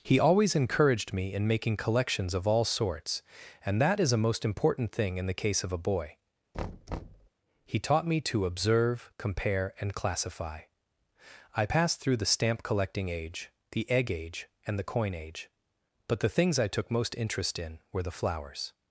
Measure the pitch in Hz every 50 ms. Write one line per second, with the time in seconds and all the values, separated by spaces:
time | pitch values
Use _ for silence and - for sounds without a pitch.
0 | _ - 135 123 113 151 180 202 214 180 - 156 131 - - - 151 139 127 104
1 | - - - 95 92 98 98 101 104 110 113 110 - 117 107 - - 113 110 123
2 | 127 - - - 98 90 92 92 90 104 107 117 113 - - - 113 95 80 78
3 | _ - - - _ _ - - - - - - - 98 98 107 135 165 202 208
4 | 185 127 120 110 110 113 110 - - 113 101 - - 156 - - 120 104 - -
5 | 107 92 90 92 92 92 92 - - 107 95 - - 92 90 85 87 107 98 87
6 | 78 - - _ _ _ _ _ _ _ _ - - - - - - - - -
7 | - - - - - _ _ _ _ _ _ _ _ - - 107 - - 143 160
8 | 165 170 165 156 - - - 107 95 90 90 90 92 110 113 117 117 120 120 120
9 | - - _ - - 107 95 - - 107 98 95 95 98 - - 104 101 - -
10 | - 98 87 - - 92 - - 85 80 78 78 - _ _ _ _ _ _ _
11 | _ _ _ _ - - - - - _ - - 107 101 - 165 170 165 - -
12 | - 135 127 110 101 - - - 117 113 113 - - - 110 101 95 - - 101
13 | 95 90 85 85 80 82 85 - - - _ _ _ _ - 117 107 - 123 127
14 | 127 113 92 80 82 82 82 - - _ _ _ _ - 104 101 95 - - 120
15 | 110 98 92 82 78 80 80 - - _ _ _ _ _ _ _ _ _ _ _
16 | _ - 120 104 - 107 - - 175 185 151 127 113 101 - - 101 - 117 117
17 | 117 - - - 117 107 - - - - - - 85 80 80 78 _ _ - 95
18 | 87 87 - - - 98 85 78 73 67 - - - - _ _ _ _